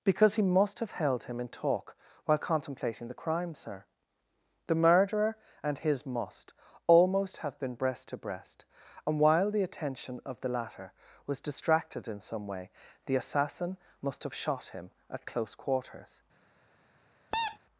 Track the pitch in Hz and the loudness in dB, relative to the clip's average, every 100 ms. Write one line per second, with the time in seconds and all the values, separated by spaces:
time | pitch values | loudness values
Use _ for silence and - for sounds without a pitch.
0 | - 180 214 220 196 180 202 - 220 - | 2 6 6 6 4 4 2 0 -6 0
1 | 151 127 - 120 123 - 147 107 - - | 0 0 -2 -6 -6 -4 0 0 -2 -20
2 | - - - 151 - 156 143 135 123 113 | -20 -10 0 0 2 0 0 -4 -4 -4
3 | 117 123 - 165 175 156 - 98 - _ | -10 -6 -4 -2 -4 -8 -8 -10 -14 _
4 | _ _ _ _ _ _ - 165 165 175 | _ _ _ _ _ _ -2 4 6 6
5 | 196 208 214 220 - - 151 143 160 135 | 4 0 0 -2 -20 -6 -4 -2 0 -2
6 | 135 123 104 - - _ - - - 170 | -2 -4 -4 -8 -16 _ -20 -4 6 6
7 | 185 190 190 - 147 - 131 120 131 123 | 6 2 -2 -4 -8 -4 -6 0 -2 -2
8 | - 117 110 92 - - - - - - | -8 -8 -6 -8 -10 -16 -18 -20 -20 -8
9 | - 151 151 160 208 208 185 - 147 127 | -4 4 4 6 2 0 -2 -4 -6 -6
10 | - 127 - 127 123 123 117 - 95 _ | -8 -8 -8 -6 -2 -2 -4 -10 -16 _
11 | - - - 143 - - - 160 - 123 | -20 -14 -6 -4 -2 -2 2 2 2 -8
12 | 110 104 - 110 101 95 95 - - - | -6 -6 -6 -6 -4 -6 -8 -16 -20 -14
13 | - 131 - 147 147 - 175 185 _ _ | 0 0 2 0 0 -2 -6 -6 _ _
14 | 139 - 135 - - 131 - 92 90 _ | -6 -4 -6 -2 -2 -2 -6 -10 -12 _
15 | _ 135 - 120 110 - - 131 - - | _ -10 -6 -4 -4 -4 -2 -2 -4 -16
16 | - - _ _ _ _ _ _ _ _ | -16 -18 _ _ _ _ _ _ _ _
17 | _ _ _ 906 880 784 _ | _ _ _ 2 2 0 _